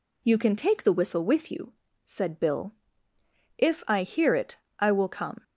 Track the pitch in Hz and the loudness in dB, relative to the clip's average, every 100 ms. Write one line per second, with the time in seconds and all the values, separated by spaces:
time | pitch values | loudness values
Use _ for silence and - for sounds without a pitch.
0 | _ _ 233 226 220 208 359 427 - 175 | _ _ 2 4 2 2 0 2 2 2
1 | 175 170 170 311 - - - _ _ _ | 0 -2 0 0 0 -12 -12 _ _ _
2 | - - 180 160 160 143 190 _ _ _ | -10 -4 -4 -2 -2 -2 -6 _ _ _
3 | _ _ _ _ _ - 302 320 - 202 | _ _ _ _ _ 0 0 0 -2 -2
4 | 190 - 320 156 - - _ - 208 196 | -2 0 2 2 -2 -12 _ -2 0 2
5 | 190 - 160 - _ | -2 -4 -10 -10 _